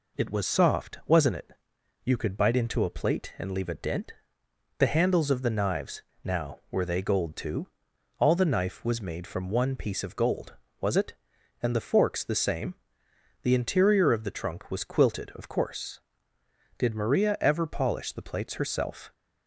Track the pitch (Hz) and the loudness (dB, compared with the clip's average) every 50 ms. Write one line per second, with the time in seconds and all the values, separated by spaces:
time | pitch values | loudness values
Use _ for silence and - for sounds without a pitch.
0 | _ _ _ - 113 107 98 104 98 - - - 180 156 101 - - - - - | _ _ _ -4 -4 0 0 -2 -2 0 2 4 4 4 4 0 -4 -8 -16 -16
1 | - - 156 170 143 127 92 - - _ - _ _ _ _ _ _ _ _ _ | 2 4 4 6 6 4 -2 -2 -10 _ -20 _ _ _ _ _ _ _ _ _
2 | _ 127 127 - - 101 92 - 101 110 123 127 117 113 - 123 101 90 - - | _ -2 -2 0 0 -4 0 2 2 2 2 2 -2 0 0 0 0 0 -2 -2
3 | - 107 147 - - - - - - 95 95 95 95 87 82 - - 78 87 190 | 0 0 0 -2 -4 -12 -10 -8 -6 -4 -2 -2 -2 -4 -6 -4 -4 -2 -2 -2
4 | 220 - - _ _ _ _ _ _ _ _ _ _ _ _ _ 139 117 - 160 | -4 -6 -16 _ _ _ _ _ _ _ _ _ _ _ _ _ 2 2 4 2
5 | 175 190 185 170 151 139 135 127 131 120 110 104 101 98 90 73 67 - - - | 2 4 2 2 4 2 0 2 2 0 0 2 0 0 0 -2 -4 -8 -12 -14
6 | _ _ _ _ - 90 92 85 78 69 - - _ _ - 92 90 85 87 92 | _ _ _ _ -4 -2 -2 -2 -2 -6 -10 -14 _ _ -2 -2 0 0 0 0
7 | 98 - 98 95 85 80 76 - - 76 80 127 190 _ _ _ _ _ _ _ | 2 2 2 2 0 -2 -6 -8 -6 -4 -4 -4 -6 _ _ _ _ _ _ _
8 | _ _ _ _ 120 143 170 175 190 165 123 98 92 92 - - - 117 117 117 | _ _ _ _ 2 2 4 4 2 2 2 0 0 -2 -4 -4 -2 -2 -2 0
9 | 107 90 80 87 90 - - 95 92 92 101 120 127 135 131 - - 107 95 - | -2 -6 -6 -6 -8 -6 -6 -6 -4 0 0 0 0 0 -2 -4 -4 -4 -4 -4
10 | - 90 - - 113 123 107 - - - - - _ _ _ _ - 104 120 180 | -6 -6 -2 0 0 0 0 -2 -6 -14 -18 -20 _ _ _ _ -2 0 2 0
11 | 208 - - _ _ _ _ _ _ _ _ _ - 120 120 117 - - - 220 | 0 -2 -10 _ _ _ _ _ _ _ _ _ -4 0 0 -2 -2 2 4 4
12 | 156 98 - - - - 110 - - - 87 82 92 185 180 _ _ _ _ _ | 4 4 0 -6 -6 -4 -4 -2 0 -2 -2 -2 -4 -6 -8 _ _ _ _ _
13 | _ _ _ _ _ _ _ _ _ 123 127 123 120 - - 185 185 208 208 202 | _ _ _ _ _ _ _ _ _ 2 2 2 0 0 2 2 4 4 4 4
14 | 185 147 120 107 110 101 - - - 92 82 87 - - 95 - - _ - - | 4 4 2 2 -2 -6 -6 -4 -6 -6 -6 -6 -8 -8 -6 -6 -6 _ 4 4
15 | 139 117 - - - - - - - - - 185 - - - - - - - - | 4 4 4 -4 -10 -10 -12 -16 -14 -6 -2 -2 -2 -2 -4 -10 -12 -12 -14 -16
16 | _ _ _ _ _ _ _ _ _ _ _ _ _ _ _ _ 127 117 107 107 | _ _ _ _ _ _ _ _ _ _ _ _ _ _ _ _ -2 0 0 0
17 | 104 110 139 185 208 208 202 - - 143 151 165 165 151 - - 135 120 85 - | 0 2 2 2 2 0 0 2 2 2 2 2 -2 -2 0 0 0 0 0 -2
18 | - - - - - - - 92 110 - - - 143 - - - - 50 - - | -4 -8 -10 -10 -10 -6 -4 -4 -4 -4 -4 -6 -4 -4 -2 -2 -4 -4 -6 -12
19 | - - _ _ _ _ _ _ _ | -20 -20 _ _ _ _ _ _ _